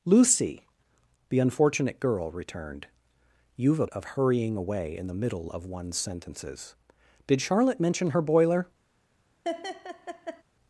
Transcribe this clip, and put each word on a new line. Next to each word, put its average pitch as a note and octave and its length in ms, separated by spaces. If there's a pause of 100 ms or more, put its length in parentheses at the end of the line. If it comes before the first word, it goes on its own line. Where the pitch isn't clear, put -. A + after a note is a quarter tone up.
"Lucy!" F#3 600 (640)
The B2+ 80
unfortunate C3 600
girl F#2 320
returned. D#2 560 (680)
"You've C#3+ 240
a A#2+ 100
of G2+ 160
hurrying B2 500
away F2+ 400
in F#2 120
the F2+ 80
middle F#2+ 360
of F2 140
one's F2+ 320
sentences. E2 800 (500)
Did C3+ 160
Charlotte A#3 400
mention E3+ 300
her E3+ 100
boiler?" E3 480 (2000)